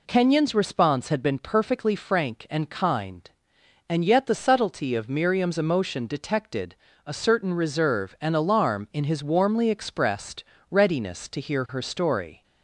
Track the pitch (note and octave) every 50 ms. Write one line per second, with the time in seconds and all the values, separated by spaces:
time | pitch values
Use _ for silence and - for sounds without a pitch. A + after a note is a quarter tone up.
0 | _ - - B3 B3 C4 C#4 D4+ D4+ B3 - G#3+ F#3+ - - - F3 D#3+ C#3 B2+
1 | - - D#3+ C3+ A#2+ D3 C#3 C3+ - - - G#3+ G#3+ - B3+ - - A3 G#3 -
2 | - - G3 F3+ D3+ B2 A2 _ - - - D#3 D#3 - - - G3 F3 C#3+ A2+
3 | G2 F#2+ F#2 F2+ _ - _ _ _ _ _ _ _ _ _ _ _ - E3+ E3+
4 | E3+ F3+ A3+ C4+ - - G#3+ - - - C4 B3 A#3 F3+ - - D3 C3 A#2+ A2+
5 | G#2+ A2+ C3+ D3+ E3 F3+ F#3 F#3+ F3+ F3 D#3+ E3+ D#3 D#3+ E3+ F#3 F#3+ - - C3+
6 | A#2+ G#2+ D3 - - - G#3 A3 _ _ - G#2+ F2+ F2+ - _ _ _ _ _
7 | _ C#3+ D3 - - A3+ A3+ A3+ G3+ F#3 F3 E3+ E3 D#3 C3+ D#3+ D#3+ D3 B2 G#2
8 | F#2+ F#2+ - _ D3+ D#3+ E3 D#3 D#3 F3+ G#3+ A3 F3+ B2+ G#2 G2+ G#2 _ - D3
9 | C#3+ C#3 D#3+ C#3+ D3 D3 D#3+ F3+ F#3+ G3+ A3 A3+ A#3 A3+ G#3 G#3+ - - _ -
10 | C#3 A2 G2+ G2+ - - - - - _ _ _ _ _ E3 G3 G#3 G3 E3+ C3
11 | G#2+ F#2 E2+ - - - - D3+ C3 - D3 C3+ B2+ - C3 C3 B2 - - -
12 | F3+ D#3+ B2+ G2+ F2 D#2 - _ _ _ _ _